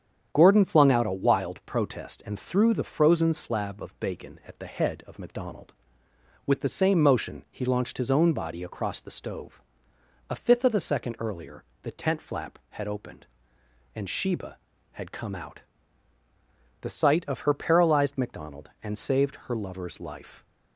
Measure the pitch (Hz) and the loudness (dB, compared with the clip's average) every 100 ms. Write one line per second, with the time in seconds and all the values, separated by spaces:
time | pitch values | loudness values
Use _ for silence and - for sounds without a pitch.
0 | _ _ _ - 180 202 190 156 143 123 | _ _ _ 6 6 8 4 6 6 4
1 | 110 95 113 101 90 92 - 123 104 - | 0 0 2 2 0 -8 -6 -4 -2 -6
2 | 67 - - 104 - 185 233 180 - - | -10 -10 -8 -8 -2 2 2 2 -4 2
3 | 156 170 165 156 - 110 101 101 90 _ | 4 6 2 0 -2 -2 -4 -8 -12 _
4 | 104 87 71 73 - - 90 - 139 78 | -6 -6 -12 -16 -18 -14 -14 -2 -2 -2
5 | - 87 90 - 87 76 - _ _ _ | -14 -12 -10 -8 -8 -10 -18 _ _ _
6 | _ _ _ _ - 135 139 - 190 185 | _ _ _ _ -2 0 2 2 4 6
7 | 147 127 - 76 - - 127 127 123 - | 4 4 0 -10 -16 -6 -2 0 -2 -4
8 | 123 135 170 120 82 85 90 - 107 - | 0 2 2 2 -4 -8 -10 -6 -4 -4
9 | - - 113 90 73 - _ _ _ _ | -6 -8 -8 -8 -12 -18 _ _ _ _
10 | _ _ _ 123 - 240 247 208 - 139 | _ _ _ -4 2 4 4 2 0 0
11 | 123 117 113 87 73 73 _ _ 120 - | -2 -4 -6 -6 -10 -16 _ _ -12 -4
12 | 156 160 - 90 78 - _ - 104 104 | -4 -4 -6 -8 -8 -14 _ -8 -6 -6
13 | - - - _ _ _ _ _ _ 110 | -10 -20 -20 _ _ _ _ _ _ -10
14 | 98 - 190 185 - - _ _ _ - | -6 -4 -2 -2 -6 -14 _ _ _ -12
15 | 92 - 110 95 76 - _ _ _ _ | -12 -8 -8 -8 -10 -16 _ _ _ _
16 | _ _ _ _ _ _ _ _ 120 - | _ _ _ _ _ _ _ _ -4 2
17 | 147 160 - 131 - 135 - 170 170 147 | 4 2 -2 -2 -2 -2 2 4 4 2
18 | 143 - 123 - 76 71 - _ 107 104 | 2 -2 -4 -6 -10 -12 -16 _ -6 -4
19 | - 135 139 - - 117 95 90 90 - | 0 2 0 -4 -6 -6 -4 -8 -8 -8
20 | 82 73 - - _ _ _ | -10 -12 -16 -20 _ _ _